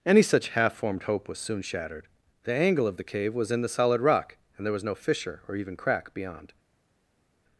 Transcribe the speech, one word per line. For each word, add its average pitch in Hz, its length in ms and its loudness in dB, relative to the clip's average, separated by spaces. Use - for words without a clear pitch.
Any 196 200 8
such - 260 2
half 113 240 2
formed 101 300 -4
hope 104 260 -2
was 95 80 -10
soon 104 240 -6
shattered; 80 460 -8
the 120 80 -2
angle 151 340 2
of 92 100 -4
the 95 60 -10
cave 107 320 -4
was 113 160 -2
in 120 100 0
the 117 80 -2
solid 120 320 2
rock, 131 360 2
and 98 80 -8
there 104 80 0
was 98 100 -4
no 104 120 -4
fissure - 520 -4
or 98 80 -8
even 95 220 -8
crack - 380 -2
beyond. 85 380 -10